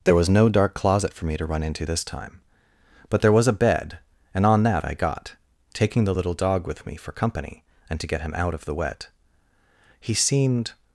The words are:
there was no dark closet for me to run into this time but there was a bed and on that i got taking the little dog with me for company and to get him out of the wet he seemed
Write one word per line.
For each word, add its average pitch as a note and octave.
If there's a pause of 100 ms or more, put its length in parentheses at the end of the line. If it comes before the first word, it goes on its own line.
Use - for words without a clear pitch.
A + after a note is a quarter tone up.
there F2+
was E2+
no G#2
dark G2+
closet G2
for -
me D#2
to D#2+
run D#2
into D#2+
this D#2+
time - (680)
but G#2+
there G#2+
was A#2
a A#2+
bed G2 (340)
and F#2+
on G#2+
that G#2+
i C#2+
got - (380)
taking A2
the F#2+
little F2+
dog F#2
with -
me D#2+
for -
company - (240)
and D#2+
to -
get D2+
him D#2
out F2
of D#2+
the D2+
wet D2+ (920)
he A2+
seemed C3 (220)